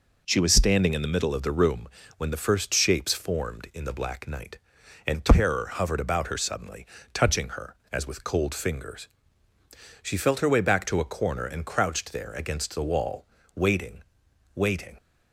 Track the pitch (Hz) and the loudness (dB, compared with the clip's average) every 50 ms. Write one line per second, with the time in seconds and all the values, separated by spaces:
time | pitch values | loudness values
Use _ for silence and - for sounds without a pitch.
0 | _ _ _ _ _ - - 95 87 82 - - - 104 98 98 95 85 78 76 | _ _ _ _ _ 0 2 2 4 6 6 6 8 6 6 6 4 4 2 2
1 | 71 73 82 90 - 78 71 67 67 73 73 82 87 80 67 58 57 - - - | -2 0 0 0 0 0 -2 -2 -2 -2 4 4 4 4 4 -2 -10 -16 -18 -20
2 | - - - _ 80 78 78 - - - 104 101 - - - - - - 92 67 | -20 -20 -10 _ -4 -4 -4 -4 0 0 0 0 0 0 0 2 4 4 2 2
3 | - - - - - - 90 80 67 58 58 57 - - - - 73 65 67 65 | 2 -4 -4 -4 -2 -4 -2 -2 -2 -6 -8 -12 -16 -14 -12 -8 -6 -6 -4 -4
4 | 65 64 64 - - - 76 69 - - - - _ _ _ _ _ - - - | -6 -6 -6 -10 -10 -10 -10 -10 -10 -12 -18 -20 _ _ _ _ _ -20 -20 -8
5 | _ - 78 - - - - - 110 90 71 64 57 - - - 92 82 80 73 | _ -4 -2 0 6 6 8 8 8 4 0 -2 -4 -6 -4 -4 -2 -2 0 -2
6 | 67 - 85 85 78 - - - - - 52 - - - - - - - - - | -2 0 -2 -2 -2 -4 -4 -4 -4 -6 -6 -8 -10 -14 -16 -18 -18 -20 -20 -20
7 | - _ _ - 123 - - - 67 - - - - - - _ _ _ - 65 | -20 _ _ 2 2 2 2 0 -4 -6 -10 -12 -12 -14 -18 _ _ _ -6 -6
8 | - - 80 - - - - 85 76 71 - - - 92 78 67 65 64 - - | -6 -6 -10 -10 -6 -2 0 0 0 0 -4 -4 -4 -4 -4 -4 -10 -12 -14 -14
9 | - _ _ _ _ _ _ _ _ _ _ _ _ _ - - - - - - | -18 _ _ _ _ _ _ _ _ _ _ _ _ _ -20 -20 -20 -20 -20 -14
10 | _ - - 92 - 139 135 135 156 147 139 120 98 101 101 92 - - - 85 | _ -6 -4 0 2 0 2 2 2 4 4 4 4 4 2 2 0 0 0 -2
11 | 78 - - - 110 90 69 60 62 65 71 82 82 - - - 104 87 - - | -2 -2 -4 -2 -2 -2 -2 -4 -6 -6 -6 -8 -8 -2 0 0 0 0 0 -6
12 | - - - 64 - - 53 - 78 78 76 73 - - - 80 76 76 85 76 | -8 -6 -10 -10 -10 -8 -10 -8 -6 -4 -4 -4 -6 -6 -4 -4 -2 0 0 0
13 | 55 - - - _ _ _ _ _ _ _ 85 90 101 101 90 - 58 58 - | 0 -2 -6 -10 _ _ _ _ _ _ _ 0 2 2 2 0 -2 -8 -14 -18
14 | - _ _ _ _ _ _ _ _ _ _ 87 98 104 98 82 - - - - | -20 _ _ _ _ _ _ _ _ _ _ 0 0 0 0 -2 -6 -12 -18 -20
15 | _ _ _ _ _ _ | _ _ _ _ _ _